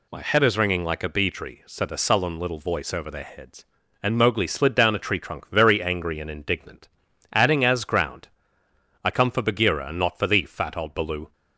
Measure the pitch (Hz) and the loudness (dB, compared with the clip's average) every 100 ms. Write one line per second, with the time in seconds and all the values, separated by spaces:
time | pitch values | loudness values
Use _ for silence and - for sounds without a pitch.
0 | _ 85 - 151 135 104 104 90 85 82 | _ -12 -2 2 2 2 0 0 -2 -4
1 | 90 101 95 - 71 62 - - 92 80 | -2 0 -2 -4 -12 -14 -20 -6 -4 -4
2 | - 104 90 82 87 80 87 82 - 87 | 2 2 2 -4 -4 -4 -4 -4 -4 -8
3 | 76 71 67 - 65 - _ _ _ _ | -8 -12 -12 -16 -20 -20 _ _ _ _
4 | 104 113 120 110 87 - 139 117 113 107 | -2 4 4 4 -4 0 2 4 2 2
5 | - 95 - 73 - 98 113 104 90 90 | -4 -6 -6 -12 -2 4 6 4 0 -2
6 | 82 78 78 76 73 87 - - - _ | -4 -6 -8 -10 -4 -4 -4 -20 -20 _
7 | _ _ _ 110 127 151 127 127 104 101 | _ _ _ 2 4 4 2 0 0 0
8 | 73 76 - _ _ _ _ _ _ _ | 0 -6 -20 _ _ _ _ _ _ _
9 | 95 - 127 123 107 98 110 76 69 85 | -2 2 2 2 -2 2 2 2 -4 -2
10 | 87 - 95 101 73 - 80 87 78 85 | -2 0 0 0 0 -8 -6 -6 -8 -6
11 | 78 78 78 _ _ | -6 -6 -10 _ _